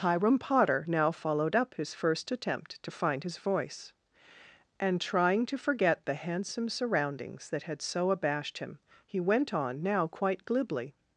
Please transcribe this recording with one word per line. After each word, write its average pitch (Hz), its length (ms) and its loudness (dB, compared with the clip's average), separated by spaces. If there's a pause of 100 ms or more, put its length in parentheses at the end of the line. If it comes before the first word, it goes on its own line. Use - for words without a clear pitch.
Hiram 190 380 4
Potter 165 480 2
now 165 240 4
followed 156 460 0
up 247 180 0
his - 180 -4
first - 380 -2
attempt 175 520 -6
to - 80 -8
find 147 340 -2
his 175 140 -8
voice; 160 560 -4 (880)
and 185 220 0
trying 190 460 2
to 277 100 -4
forget 202 480 2
the 139 80 0
handsome 185 560 -4
surroundings 143 800 -2
that 151 140 -4
had 151 180 -8
so 180 300 0
abashed 147 480 -2
him, - 180 -8 (300)
he 190 120 -4
went 208 360 2
on 139 260 -2
now 185 240 2
quite 190 400 -2
glibly. 160 480 -2 (240)